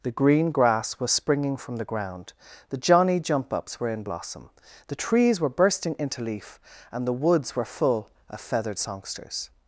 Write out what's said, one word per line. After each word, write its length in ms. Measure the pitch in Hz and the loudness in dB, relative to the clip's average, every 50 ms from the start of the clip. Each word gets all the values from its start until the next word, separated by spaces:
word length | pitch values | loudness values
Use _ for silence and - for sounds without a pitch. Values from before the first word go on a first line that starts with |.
| - | -4
The 80 | 127 | -6
green 400 | 117 - 135 143 147 151 165 165 | 0 4 4 6 6 6 4 2
grass 480 | 147 143 123 117 110 110 113 - - _ | 4 4 6 6 4 2 -2 -6 -6 _
was 120 | 127 120 | -2 -2
springing 460 | - - _ - 147 143 143 139 135 | -2 -2 _ 0 0 0 0 -2 -4
from 180 | 131 - - 123 | -6 -6 -8 -6
the 100 | 113 107 | -6 -6
ground, 480 | - 113 107 101 95 90 90 90 - _ _ - - - - _ _ | -4 -4 -4 -4 -6 -8 -10 -14 -18 _ _ -20 -20 -20 -20 _ _
the 80 | - | -10
"Johnny 420 | 131 - - 175 175 185 185 180 180 | -4 4 6 6 6 6 4 2 0
jump 340 | 156 - 156 135 131 _ 113 | 0 0 -2 -2 -2 _ -6
ups" 260 | 87 - - - - | -6 -6 -8 -8 -6
were 100 | 120 117 | -4 -4
in 120 | 110 110 | -4 -4
blossom, 480 | 104 101 87 87 - - - 69 60 - _ _ _ - - - _ | -6 -8 -8 -8 -8 -12 -14 -14 -16 -20 _ _ _ -20 -20 -20 _
the 80 | - 175 | -12 -10
trees 440 | - - - 226 240 240 240 226 170 | -8 -2 2 4 4 4 4 4 2
were 100 | 165 135 | 0 -2
bursting 460 | 123 - 180 202 196 - - 165 - - | 4 4 4 4 4 0 -4 -6 -4 -4
into 240 | 151 131 - - 117 | -4 -6 -4 -4 -4
leaf, 360 | 113 110 104 - - - _ _ - - - - _ | -4 -4 -6 -8 -14 -20 _ _ -20 -20 -20 -20 _
and 160 | - 123 123 | -8 -4 -2
the 60 | 123 123 | -2 -2
woods 420 | 127 143 170 175 160 127 - - | 2 2 4 4 4 2 -2 -4
were 100 | 127 117 | -4 -6
full 440 | - - - 156 135 120 110 104 _ _ _ _ _ | -6 -4 0 2 2 2 0 -2 _ _ _ _ _
of 120 | - 107 | -16 -16
feathered 380 | - - 127 117 110 110 101 | -6 -2 -2 -2 -2 -2 -6
songsters. 720 | - - - 98 98 - - - - - - - - - - _ _ _ | -6 -6 -8 -8 -10 -10 -12 -12 -12 -12 -12 -10 -12 -12 -12 _ _ _